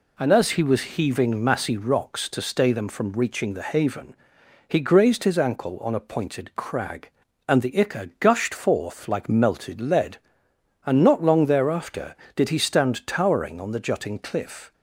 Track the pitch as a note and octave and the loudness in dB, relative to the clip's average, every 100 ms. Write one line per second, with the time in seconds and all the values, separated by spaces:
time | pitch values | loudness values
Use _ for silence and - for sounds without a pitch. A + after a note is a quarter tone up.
0 | _ _ C3+ G#3+ - - D3 C3 - - | _ _ 4 4 4 0 2 2 0 -2
1 | D3+ B2+ A#2+ A2 A#2+ B2+ - A2 A2 C3 | 0 2 0 0 0 0 0 -4 -2 -2
2 | - - - - - - B2+ A2+ G#2 - | -2 -10 -8 -8 -6 0 2 2 -4 -4
3 | G#2 G#2 B2 - G#2+ F#2+ - D#3 D3 - | -4 -2 -2 -2 -6 -6 -4 0 0 -4
4 | - - _ _ _ _ _ D#3+ C3 F3+ | -16 -20 _ _ _ _ _ -2 4 6
5 | A#3 A#3 G3+ F3 C3+ A2+ F2 F2+ A2+ A2 | 6 4 0 2 0 -2 -8 -6 -4 -4
6 | - - F2+ - F#2 - - C3 F2 F2 | -4 -8 -6 -10 -12 -12 -6 -6 -6 -10
7 | - _ _ _ - C#3 B2+ F#3 G#3 A2+ | -18 _ _ _ 0 2 2 0 -2 -4
8 | F#2+ _ G#3 A#3 - - - C#3 E2+ - | -12 _ 2 2 -2 -2 0 0 -2 -10
9 | - G2+ - A2 A#2 F#2 - F#2 B2 E3+ | -4 -4 2 4 4 2 -10 -10 0 0
10 | - - _ _ _ _ _ _ - C3 | 0 -10 _ _ _ _ _ _ 0 4
11 | G3 - D#3+ D#3+ C#3+ C#3+ C3+ E3+ - - | 6 4 4 4 4 2 2 -2 -6 -12
12 | - - - - C#3 D#3 - E3 C3+ A#2 | -12 -16 -10 -2 0 0 0 2 2 -2
13 | - - F#3+ C3+ D2+ E2+ G2 A2+ A#2+ A2 | -6 -2 2 0 -2 -8 -6 -6 -4 -4
14 | G#2 G#2 - E3 - - - _ | -4 -8 -6 -6 -8 -16 -20 _